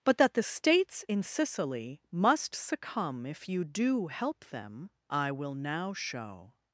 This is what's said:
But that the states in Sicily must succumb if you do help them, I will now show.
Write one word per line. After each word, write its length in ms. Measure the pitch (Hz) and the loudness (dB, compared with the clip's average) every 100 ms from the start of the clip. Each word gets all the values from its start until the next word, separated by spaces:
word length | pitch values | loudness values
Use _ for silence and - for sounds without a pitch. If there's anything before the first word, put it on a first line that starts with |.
But 140 | - 262 | 4 6
that 160 | 262 | 6
the 100 | - | 6
states 640 | - - 311 349 381 - - | -2 0 6 6 4 -4 -2
in 140 | 202 | -2
Sicily 800 | - - 311 - 147 123 117 139 _ | -2 -2 -2 0 -4 -4 -8 -12 _
must 460 | 170 208 302 - - | 4 4 4 0 -10
succumb 720 | - 208 - 233 165 127 127 | -6 -6 -4 -4 -2 -4 -8
if 220 | 151 - | -8 -4
you 160 | 185 | -2
do 440 | 165 165 247 262 165 | -2 0 2 2 -2
help 380 | - 262 - - | -4 -4 -4 -10
them, 440 | 127 104 107 185 _ _ | -10 -10 -12 -14 _ _
I 220 | 143 139 | 0 0
will 220 | 139 143 | -2 -4
now 380 | 139 143 160 190 | -4 -4 -4 -4
show. 640 | 190 - 127 110 92 92 _ _ | -6 -8 -8 -10 -12 -16 _ _